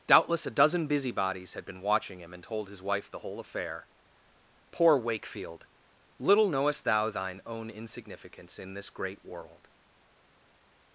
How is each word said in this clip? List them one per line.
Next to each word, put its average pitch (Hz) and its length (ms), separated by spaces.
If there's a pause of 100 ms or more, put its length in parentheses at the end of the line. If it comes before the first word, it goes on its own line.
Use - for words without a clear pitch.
Doubtless 160 380
a 135 60
dozen 151 360
busybodies 101 640
had 95 120
been 92 160
watching 101 380
him 85 140
and 90 100
told 107 280
his 95 120
wife 101 300
the 90 80
whole 104 200
affair. 85 480 (840)
Poor 160 260
Wakefield! 107 680 (560)
little 202 280
knowest 147 340
thou 110 260
thine 95 360
own 113 240
insignificance 101 920
in 95 140
this 98 160
great 98 340
world. 85 440 (1300)